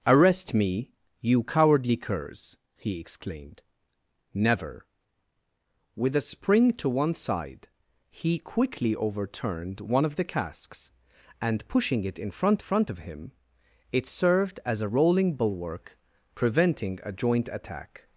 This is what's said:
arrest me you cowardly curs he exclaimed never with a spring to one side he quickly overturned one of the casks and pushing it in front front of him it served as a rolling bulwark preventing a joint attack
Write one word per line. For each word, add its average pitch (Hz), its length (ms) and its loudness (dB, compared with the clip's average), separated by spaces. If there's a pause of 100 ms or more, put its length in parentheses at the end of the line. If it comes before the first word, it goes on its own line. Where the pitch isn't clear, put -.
arrest 170 460 6
me 104 380 0 (280)
you 120 240 4
cowardly 143 520 4
curs 78 600 -6 (180)
he 95 240 -4
exclaimed 78 600 -10 (720)
never 101 540 0 (1080)
with 131 200 0
a 147 60 2
spring 226 520 2
to - 160 -2
one 143 240 0
side 82 540 -6 (420)
he 165 300 -2
quickly 226 560 0
overturned 98 840 -4
one 113 240 0
of 147 120 -2
the 180 80 -2
casks - 680 -8 (480)
and 113 280 -2
pushing 135 360 0
it 95 140 -6
in 101 140 -6
front 202 320 0
front 208 300 -2
of 90 100 -8
him 78 320 -12 (600)
it 131 140 0
served 185 600 0
as 110 160 -2
a 107 60 -2
rolling 170 460 2
bulwark 92 640 -4 (360)
preventing 117 680 0
a 101 100 -8
joint 120 380 0
attack - 540 -12 (140)